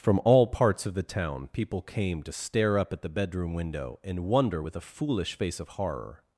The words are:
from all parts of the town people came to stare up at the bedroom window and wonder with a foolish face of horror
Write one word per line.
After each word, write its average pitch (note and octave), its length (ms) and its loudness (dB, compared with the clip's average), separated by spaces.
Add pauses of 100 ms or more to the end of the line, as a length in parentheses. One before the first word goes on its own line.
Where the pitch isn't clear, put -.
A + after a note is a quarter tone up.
from G2 240 4
all B2 220 8
parts - 400 2
of F#2+ 80 -6
the F#2 80 -2
town C#2+ 460 -6
people G#2 340 -4
came F2+ 400 -4
to D#2+ 80 -10
stare G#2 480 2
up F#2+ 120 0
at F#2 120 -8
the F2 40 -8
bedroom F2 460 -2
window D2+ 500 -4
and F2+ 220 -4
wonder G2+ 380 2
with D#2+ 160 -8
a - 20 -6
foolish A2+ 580 -4
face F2+ 220 -2
of - 160 -12
horror B1+ 480 -6 (140)